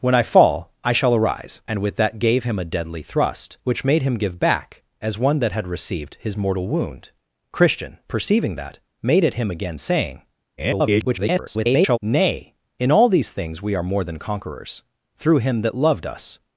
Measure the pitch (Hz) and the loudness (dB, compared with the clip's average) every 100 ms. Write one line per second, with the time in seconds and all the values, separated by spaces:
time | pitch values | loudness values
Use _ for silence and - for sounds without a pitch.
0 | 127 123 117 190 110 76 - _ 123 - | 4 2 6 8 8 4 -10 _ -2 2
1 | 127 117 107 - - - - 107 101 - | 2 4 2 -2 -8 -12 -6 -2 -2 0
2 | 107 110 113 123 120 101 85 87 82 82 | 0 2 2 2 0 -4 -2 -4 -4 -8
3 | - 156 92 - - - - 120 131 156 | -4 0 0 -2 -8 -6 -4 -2 0 2
4 | 135 117 98 87 165 92 - - _ _ | 0 0 -2 0 0 0 -4 -20 _ _
5 | 110 101 131 151 113 110 90 87 - 87 | -8 0 0 2 0 -2 -6 -4 -2 -4
6 | 71 - 113 101 98 92 92 160 92 67 | -8 -8 -6 -2 -2 -2 -2 -2 -4 -8
7 | - _ _ _ _ - - - 69 - | -18 _ _ _ _ 2 2 2 -10 -14
8 | _ 110 - 220 143 73 71 - _ _ | _ -4 0 2 0 -6 -10 -14 _ _
9 | 120 170 160 120 110 82 92 80 - 175 | 0 2 2 0 -4 -2 -6 -4 -2 -2
10 | 80 65 _ _ _ - 78 98 135 104 | -2 -8 _ _ _ -6 -4 0 2 2
11 | 98 - 101 139 - 110 110 135 185 120 | 0 -2 0 0 -2 -2 2 2 2 0
12 | 104 139 185 73 - _ _ _ 127 165 | 0 0 0 -2 -10 _ _ _ 2 4
13 | 240 185 117 - 82 80 104 95 90 98 | 6 4 0 -4 -6 -4 -2 -2 0 -2
14 | 85 80 - 104 90 69 - - _ _ | -2 -6 -6 -6 -6 -10 -12 -14 _ _
15 | _ _ 156 151 120 117 107 127 156 113 | _ _ 2 4 2 0 -2 0 0 0
16 | 71 57 - - _ | -4 -6 -8 -8 _